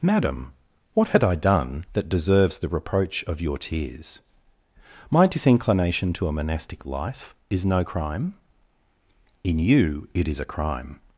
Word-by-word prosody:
'Madam, 70 - +1 0.4
what 220 0 +3
had - - +5
I 90 - +4
done 80 -4 +1
that 105 - -2
deserves 95 +1 +4
the - - -4
reproach 95 -1 -2
of 85 -3 -5
your 75 -5 -3
tears? 75 -6 -4 0.9
My 175 +5 +7
disinclination 105 - +3
to - - -2
a - - -3
monastic 80 +1 -4
life 70 0 -8
is 95 0 -1
no 95 -1 +2
crime?' 90 - -5 1.1
'In 85 -3 0
you 80 - +3
it 90 -3 0
is 75 -2 -2
a - - -4
crime.' 75 -4 -6
85 Hz, 145 wpm, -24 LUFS, 75-100 Hz, 1.1 s, My